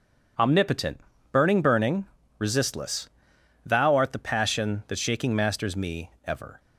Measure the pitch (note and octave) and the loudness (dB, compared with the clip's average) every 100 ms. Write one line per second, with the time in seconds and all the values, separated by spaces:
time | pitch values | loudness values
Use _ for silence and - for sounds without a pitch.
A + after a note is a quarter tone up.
0 | _ _ _ - A#2 E3 G3 A#2+ D#2+ - | _ _ _ 0 4 4 2 -2 -4 -8
1 | _ _ _ C3 D#3+ G3+ D3 A2+ A2+ F#3+ | _ _ _ 2 4 4 4 4 2 -2
2 | F#3+ _ _ _ G#2+ B2+ B2+ D#2+ C2+ - | -6 _ _ _ -2 0 -2 -6 -8 -8
3 | - _ _ _ _ _ - A#2 D3 C#3 | -10 _ _ _ _ _ -2 2 4 4
4 | C3 - - A2+ A2 - G#2+ G#2 - G2+ | 2 -4 -4 -2 0 -2 -2 -4 -6 -6
5 | - A#2 C3 G#2+ G#2+ G2+ G#2+ F2+ F#2 E2 | -2 -2 0 0 0 -2 -4 -4 -6 -6
6 | D#2+ _ - D#2 - - _ | -12 _ -8 -8 -10 -20 _